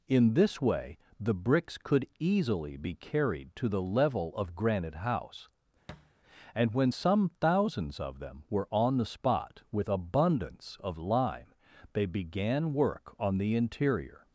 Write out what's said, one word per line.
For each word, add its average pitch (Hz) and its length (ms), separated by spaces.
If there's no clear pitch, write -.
In 120 260
this 190 280
way 78 360
the 110 140
bricks 117 440
could 135 300
easily 120 580
be 82 180
carried 95 600
to 123 120
the 98 120
level 101 540
of 90 200
Granite 90 400
House; 101 520
and 113 200
when 131 180
some 190 520
thousands 160 600
of 67 180
them 69 300
were 98 220
on 117 260
the 117 80
spot, - 680
with 104 180
abundance 101 920
of 87 160
lime, 95 560
they 104 120
began 101 680
work 139 460
on 98 180
the 104 180
interior. 117 800